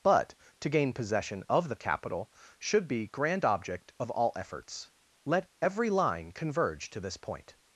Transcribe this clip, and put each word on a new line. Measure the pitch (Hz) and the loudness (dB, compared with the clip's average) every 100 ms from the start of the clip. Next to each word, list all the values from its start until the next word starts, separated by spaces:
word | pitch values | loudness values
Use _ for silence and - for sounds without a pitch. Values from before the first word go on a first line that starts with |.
But, | 190 143 - - - _ | 8 6 4 -10 -20 _
to | 156 | 0
gain | 151 139 | 2 2
possession | 120 107 104 - 98 - | 0 0 0 0 -8 0
of | 147 170 | 0 2
the | |
capital | 110 101 73 - 85 107 - - _ | -4 -2 -2 -2 -6 -6 -14 -20 _
should | - 208 170 | 0 2 2
be | 117 110 | -4 -4
grand | - 147 190 | -2 0 2
object | 139 98 92 90 - _ | 2 2 -2 -8 -10 _
of | 117 | -6
all | - 117 | 0 0
efforts. | - 95 - - - - _ _ _ | 0 -10 -12 -12 -14 -14 _ _ _
Let | 139 175 190 _ | -2 -2 -2 _
every | 180 196 233 | 0 2 0
line | 190 160 85 82 | 2 2 0 -8
converge | - 160 147 117 78 - | -6 -4 0 0 -2 -10
to | 110 | -8
this | 92 - | -8 -8
point. | - 95 - - _ | -8 -10 -12 -20 _